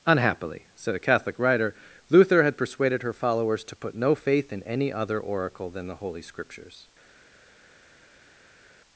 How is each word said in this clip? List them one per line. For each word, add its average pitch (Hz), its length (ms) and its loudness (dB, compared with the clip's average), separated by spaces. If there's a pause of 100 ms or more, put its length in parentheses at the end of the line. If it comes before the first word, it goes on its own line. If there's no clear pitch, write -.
"Unhappily," 101 680 0
said 107 200 -6
a 90 40 -6
Catholic 117 380 0
writer, 120 380 0 (340)
"Luther 180 340 8
had 147 140 0
persuaded 127 460 -2
her 117 100 -4
followers 113 520 0
to - 100 -14
put - 200 -10
no 131 200 2
faith 143 360 0
in 98 120 -8
any 135 280 -4
other 107 280 -4
oracle 95 500 -6
than 90 180 -10
the 90 80 -10
Holy 85 260 -8
Scriptures." - 680 -16 (2000)